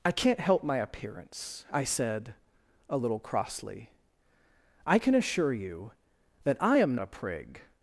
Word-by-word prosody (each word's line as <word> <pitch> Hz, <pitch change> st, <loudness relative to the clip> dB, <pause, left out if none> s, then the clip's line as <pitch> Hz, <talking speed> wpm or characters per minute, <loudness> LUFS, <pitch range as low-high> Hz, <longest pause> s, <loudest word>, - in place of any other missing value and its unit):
"I 175 Hz, -, +4 dB
can't 250 Hz, +6 st, +3 dB
help 185 Hz, +1 st, +3 dB
my 140 Hz, -2 st, 0 dB
appearance," -, -, -8 dB
I 145 Hz, -1 st, 0 dB
said, 115 Hz, -3 st, -1 dB, 0.6 s
a 140 Hz, -, 0 dB
little 120 Hz, -4 st, -1 dB
crossly. -, -, -6 dB, 0.9 s
"I 195 Hz, -, +7 dB
can 260 Hz, +4 st, +3 dB
assure 180 Hz, -, +3 dB
you 95 Hz, -7 st, -9 dB, 0.5 s
that 140 Hz, -1 st, +2 dB
I 275 Hz, +6 st, +5 dB
am 135 Hz, -, +5 dB
a 95 Hz, -, -5 dB
prig." -, -, -9 dB
140 Hz, 145 wpm, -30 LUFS, 115-190 Hz, 0.9 s, I